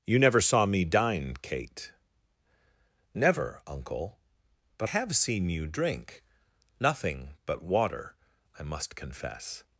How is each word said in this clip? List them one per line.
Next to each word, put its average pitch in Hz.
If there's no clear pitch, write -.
You 120
never 123
saw 110
me 98
dine, 85
Kate." -
"Never, 104
uncle; 71
but 113
have 202
seen 98
you 80
drink; 92
nothing 76
but 71
water, 92
I 76
must 76
confess." -